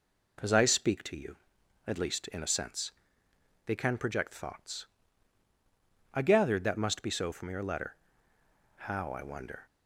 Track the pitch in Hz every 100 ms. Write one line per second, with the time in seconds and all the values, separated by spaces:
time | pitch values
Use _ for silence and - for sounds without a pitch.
0 | _ _ _ - 104 107 123 - - 98
1 | - 76 64 - _ _ _ _ - 87
2 | 87 - - 87 76 - 65 - - _
3 | _ _ _ _ _ _ - 110 131 123
4 | 120 107 - - 71 - - - - _
5 | _ _ _ _ _ _ _ _ _ _
6 | _ 135 135 214 170 98 92 98 107 -
7 | - - 87 - 90 92 98 82 - -
8 | _ _ _ _ _ _ _ _ - 98
9 | 80 65 71 69 64 - - _